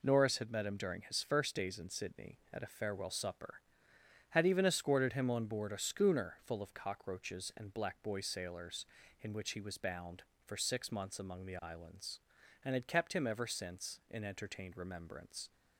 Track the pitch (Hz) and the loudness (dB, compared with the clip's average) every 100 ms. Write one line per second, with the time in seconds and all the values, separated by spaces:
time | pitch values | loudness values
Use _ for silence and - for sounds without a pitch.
0 | 131 139 135 - 110 113 101 101 95 92 | 8 8 8 4 0 0 0 0 -2 -4
1 | - - - 143 143 - 92 95 78 - | -2 -4 4 2 4 0 -2 -2 -6 -4
2 | 101 - - - _ - 101 - 107 98 | -4 -6 -14 -16 _ -8 -8 -4 -2 -2
3 | 92 - 101 - - - _ _ _ - | -4 -2 -2 -2 -8 -8 _ _ _ -20
4 | - - _ 165 175 185 190 - - 135 | -20 -20 _ 6 6 6 6 4 4 6
5 | 131 135 127 120 107 110 104 101 - - | 6 2 2 2 0 -2 -2 -4 -4 6
6 | 202 151 87 - - 107 101 - 98 101 | 6 6 0 -8 -4 -2 -2 -4 -4 -4
7 | - 92 - 92 - - 104 110 101 - | -4 -6 -6 -6 -6 -8 -8 -2 -2 -2
8 | 107 98 - 95 90 87 87 - - - | -2 -2 -2 -2 -4 -4 -8 -8 -10 -18
9 | - - 110 107 101 110 101 95 95 90 | -20 -10 -6 -4 -4 -4 -6 -4 -2 -2
10 | 87 87 - _ - 104 - 123 - 104 | -6 -10 -16 _ -10 -2 0 0 -2 -4
11 | 95 - 95 92 95 92 85 82 82 87 | -4 -6 -8 -8 -6 -6 -6 -10 -12 -10
12 | - - _ _ - - 135 131 - 170 | -10 -10 _ _ -20 -8 0 0 4 2
13 | - 185 123 107 117 - 90 90 - - | 2 0 0 0 -2 -4 -6 -6 -10 -10
14 | _ 113 101 95 101 - 92 87 90 87 | _ -6 -6 -6 -8 -8 -8 -8 -6 -6
15 | 82 - - - - _ _ | -8 -12 -10 -12 -12 _ _